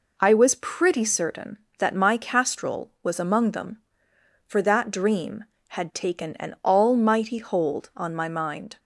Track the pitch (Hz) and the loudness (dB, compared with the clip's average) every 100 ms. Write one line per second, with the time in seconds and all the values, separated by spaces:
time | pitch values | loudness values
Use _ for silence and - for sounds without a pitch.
0 | _ _ 196 220 262 - - - 359 277 | _ _ 4 6 6 4 -6 0 2 2
1 | 220 - 165 - - 208 _ _ 190 190 | -2 -2 -4 -6 -14 -16 _ _ -2 2
2 | 196 226 - 247 254 - 143 - - _ | 2 2 0 0 0 -4 -6 -6 -10 _
3 | - 170 175 214 226 - - 220 _ _ | -6 -4 0 2 2 -2 -10 -14 _ _
4 | _ _ _ _ _ 208 190 214 233 190 | _ _ _ _ _ 0 2 2 0 -2
5 | 202 202 151 - - _ _ - 170 - | 0 0 -4 -10 -16 _ _ -8 -8 -4
6 | 185 180 160 - 160 - - 190 226 247 | -6 -4 -8 -8 -12 -4 2 4 4 4
7 | 220 220 220 233 - 185 156 147 - - | 4 2 0 -8 -2 0 0 -4 -10 -8
8 | 170 165 165 165 156 147 156 - | -6 -4 -4 -4 -6 -8 -14 -18